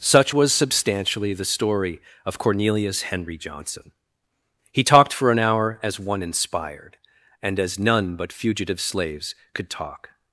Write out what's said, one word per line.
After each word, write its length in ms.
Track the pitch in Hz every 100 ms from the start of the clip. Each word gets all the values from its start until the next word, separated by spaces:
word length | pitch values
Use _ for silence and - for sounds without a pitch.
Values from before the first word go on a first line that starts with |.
Such 300 | - 139 139
was 220 | 143 143
substantially 800 | - 135 - - 101 95 110 101
the 120 | 95
story 560 | 95 - 107 104 92 82 - -
of 140 | - -
Cornelius 640 | 117 101 107 107 104 92
Henry 340 | - 92 85 82
Johnson. 540 | 80 73 - - - _ _ _ _ _ _ _ _
He 140 | -
talked 280 | 123 147 143
for 200 | - 127
an 80 | 117
hour 400 | 113 110 110 110
as 160 | 107 101
one 240 | 98 98
inspired, 720 | 87 85 - 87 78 73 - _ _ _ _ _
and 160 | 101 98
as 220 | 90 95
none 340 | 107 113 95
but 160 | 87 90
fugitive 480 | - 117 104 98 92
slaves 560 | - 98 82 76 - - _
could 160 | - 95
talk. 420 | - 76 69 - _ _